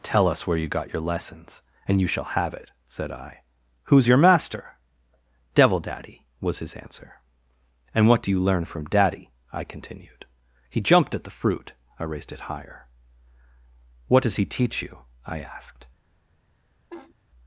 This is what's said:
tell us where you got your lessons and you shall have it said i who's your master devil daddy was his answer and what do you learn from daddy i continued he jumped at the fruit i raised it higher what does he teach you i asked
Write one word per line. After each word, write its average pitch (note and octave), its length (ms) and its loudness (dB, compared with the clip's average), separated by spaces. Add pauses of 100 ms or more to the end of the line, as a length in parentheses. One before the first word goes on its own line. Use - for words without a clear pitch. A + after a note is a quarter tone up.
tell G2 240 2
us E2 200 -2
where E2+ 100 0
you D#2+ 100 -2
got D#2 260 -6
your E2 80 -4
lessons E2 600 -8 (260)
and G2 140 2
you F#2 60 2
shall - 260 -6
have F2 220 -2
it - 160 -20 (160)
said D2 240 -8
i C2+ 320 -16 (400)
who's C3+ 240 6
your B2 100 8
master E3+ 600 2 (760)
devil A2 260 4
daddy - 460 -12 (140)
was F2 200 -2
his D#2+ 140 -10
answer - 480 -18 (720)
and A2 140 6
what A2+ 160 6
do G2 80 -2
you F#2+ 100 2
learn F#2 240 0
from D#2 200 -8
daddy G2 460 2 (220)
i E2 100 -6
continued - 600 -16 (440)
he A#2 120 -4
jumped E3+ 320 2
at G2+ 100 -6
the - 140 -14
fruit - 360 -4 (260)
i E2+ 60 -4
raised D#2 260 -8
it - 180 -16
higher - 380 -14 (1200)
what B2+ 160 6
does A2+ 140 0
he G2 80 0
teach - 360 -2
you - 200 -12 (260)
i D#2+ 140 -8
asked - 460 -16 (1600)